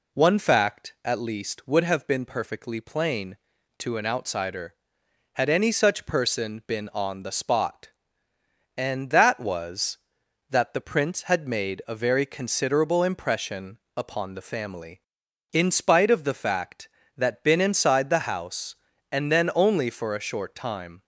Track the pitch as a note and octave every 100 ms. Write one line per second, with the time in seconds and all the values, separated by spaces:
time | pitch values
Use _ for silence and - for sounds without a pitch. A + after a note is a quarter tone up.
0 | _ - E3 G3+ - A#2 G#2 - - _
1 | B2 A#2 A#2 G#2+ G2 - - D#3 E3+ D#3
2 | - C#3 B2 B2 G#2+ A2 - A2+ - D3+
3 | E3 A#2 F#2+ F#2 _ _ _ _ B2+ A2+
4 | A2 B2 - G#2+ F#2+ F#2 E2+ _ _ _
5 | _ _ _ - C3 E3+ A3 G#3+ G#3 G3+
6 | - D3 A#2+ - A2 G#2+ - A2 G#2 G#2+
7 | G2 F#2+ F#2+ - - A#2+ F#2 _ - _
8 | _ _ _ _ _ _ _ - C3 C3
9 | C3+ D#3 A#3 - A2+ F2 E2+ F#2+ - -
10 | _ _ _ _ _ B2+ A#2+ D3+ - D#3+
11 | D3 F3 - F3+ C#3+ A2 G2 F#2 - A2+
12 | A#2+ C3 C#3 - A#2+ - C3 C#3+ D#3 F3
13 | F3+ F#3 - A2+ - G2 F#2+ G#2 _ -
14 | - A2+ F#2+ F#2+ - A#2 G#2 F2+ E2 E2+
15 | _ _ _ _ _ D#3 F3+ - - E3+
16 | G3+ A3+ C#3+ B2+ A2+ F#2+ F2 - - _
17 | _ - B2 A2 D3+ E3 F#3+ G3+ D#3 C3+
18 | C#3 E3 A#2+ F#2 F2 - - - _ _
19 | _ C#3 D3 D#3+ E3+ D#3+ G3+ F#3+ A#2+ -
20 | A2+ G#2 - A2+ F#2+ - B2 G2+ F2 F2